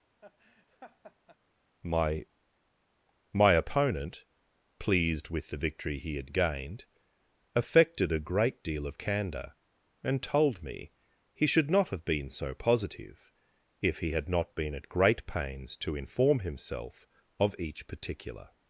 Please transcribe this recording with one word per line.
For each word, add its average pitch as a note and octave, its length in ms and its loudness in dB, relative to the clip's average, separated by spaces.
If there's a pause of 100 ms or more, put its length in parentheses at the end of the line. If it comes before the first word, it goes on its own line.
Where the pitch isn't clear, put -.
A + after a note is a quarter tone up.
(1800)
My D#2+ 440 0 (1040)
my G2+ 200 8
opponent, F2 720 0 (520)
pleased E2 540 2
with D#2+ 180 -4
the - 80 -6
victory D2 400 -4
he D2+ 200 -6
had C2+ 160 -8
gained, D#2 520 -2 (680)
affected B2 580 4
a D#2+ 60 0
great G2 440 -2
deal D2+ 220 -4
of C#2 140 -8
candour, G2+ 540 -4 (500)
and C3 180 0
told D3 420 2
me, A1 280 -10 (420)
he D3+ 140 0
should D3 240 2
not F#3+ 180 4
have F2 160 -6
been D2 240 -2
so C2+ 240 -4
positive, G2+ 800 -2 (480)
if E2+ 180 0
he D#2+ 120 -2
had D#2 180 -2
not F2 260 0
been D2+ 200 -4
at - 160 -12
great F#2+ 340 4
pains C2+ 520 -6
to D#2+ 180 -4
inform B2 460 2
himself D2 680 -8 (320)
of G2 200 2
each D#2+ 280 -8
particular. - 640 -10 (180)